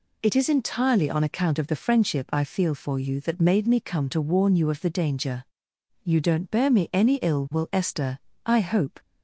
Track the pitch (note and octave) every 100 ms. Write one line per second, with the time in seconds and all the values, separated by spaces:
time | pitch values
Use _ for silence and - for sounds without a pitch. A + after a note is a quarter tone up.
0 | _ _ A3 C4 C4+ C#4+ - - C4 A#3
1 | D3 D#3 D3+ - F3 D3+ D3+ D#3 - A#3+
2 | G#3+ C#3+ - D3+ C#3+ - F3 D3 - C3+
3 | C3+ C3+ D#3 F3 E3+ G3 G#3+ A#3+ - E3
4 | C3+ D#3+ D3+ F#3 G3 F3+ D3+ D3+ F3 F3
5 | D#3 C3+ C3+ B2 - _ _ _ _ _
6 | F3 E3 E3 D#3+ F#3 A3 C#4 A#3 F3 F#3+
7 | A3+ C4+ F3+ C#3+ C#3 D#3+ D#3+ F#3+ F3+ -
8 | C3+ C3+ - _ - A#3 F3 G#3+ C#3 -
9 | _ _